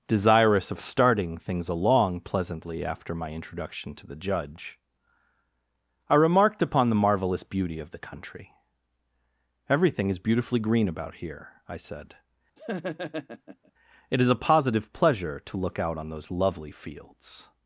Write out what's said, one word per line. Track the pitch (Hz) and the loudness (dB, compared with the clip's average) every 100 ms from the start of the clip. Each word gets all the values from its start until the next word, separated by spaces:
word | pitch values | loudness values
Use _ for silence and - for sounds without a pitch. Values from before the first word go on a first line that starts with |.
| - | 0
Desirous | 110 107 110 110 101 - | 2 6 6 6 4 0
of | 92 | -8
starting | - - 123 107 87 82 | -4 2 4 4 -2 -6
things | - 87 85 | -4 -4 -2
along | 85 101 131 98 87 | 0 2 4 2 -2
pleasantly | - 98 87 80 85 82 | -4 -4 -2 -6 -8 -6
after | 80 82 - | -6 -6 -8
my | 82 80 | -6 -6
introduction | 80 - 85 80 - - | -8 -10 -10 -10 -10 -12
to | 73 - | -14 -14
the | |
judge, | 76 92 92 71 82 - - _ _ _ _ _ _ _ _ _ _ _ _ _ | -10 -4 -4 -4 -12 -18 -18 _ _ _ _ _ _ _ _ _ _ _ _ _
I | |
remarked | 147 160 185 214 214 | 4 6 6 4 2
upon | 165 143 120 | 2 4 4
the | |
marvelous | 107 104 101 92 90 | 4 4 2 0 -2
beauty | - 95 90 80 | -2 -4 -2 -4
of | 76 | -10
the | - | -12
country. | - - - - - _ _ _ _ _ _ _ _ _ _ _ _ | -14 -14 -14 -18 -20 _ _ _ _ _ _ _ _ _ _ _ _
"Everything | 143 175 - 98 | 2 2 2 -2
is | 92 | -2
beautifully | 107 113 - 120 | 0 0 2 -2
green | 107 113 101 | 2 2 0
about | 80 78 | -2 -10
here," | - 85 71 - _ - | -10 -12 -12 -16 _ -14
I | 87 | -12
said. | - 76 - - _ _ _ _ - 185 170 160 170 160 - 117 - - _ _ _ _ _ | -10 -12 -14 -20 _ _ _ _ -8 -8 -8 -8 -8 -10 -12 -20 -20 -20 _ _ _ _ _
"It | 131 | 2
is | 123 | 4
a | 123 | 2
positive | - 156 135 110 - | 4 4 4 -2 -4
pleasure | - 165 110 85 69 | 2 2 2 -4 -8
to | - 98 | -8 -4
look | 90 - | -4 -2
out | 85 80 | -4 -4
on | 78 | -6
those | 78 - | -10 -6
lovely | 90 95 82 76 | 2 2 0 -14
fields." | - - 73 - _ - - - _ | -14 -14 -14 -18 _ -14 -14 -18 _